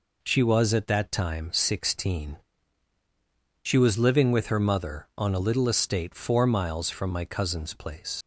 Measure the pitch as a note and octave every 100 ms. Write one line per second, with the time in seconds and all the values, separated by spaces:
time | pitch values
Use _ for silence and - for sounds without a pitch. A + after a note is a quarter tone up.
0 | _ _ - C#3 A#2 A2+ A2+ A2+ - G#2
1 | G#2 - E2+ D#2+ D#2+ - - G2+ - -
2 | F#2+ F2 D2+ C#2+ _ _ _ _ _ _
3 | _ _ _ _ _ _ - C3+ B2+ G#2
4 | B2 C3 B2+ A#2+ - G#2+ G2+ G2 E2+ D2+
5 | - - G#2 F#2+ G2 B2 A#2+ A2 - F#2+
6 | E2+ - - A#2+ B2 G#2+ F2 D#2+ E2+ -
7 | F#2+ F2 E2+ - F2+ E2 D#2 - D#2+ D2+
8 | - -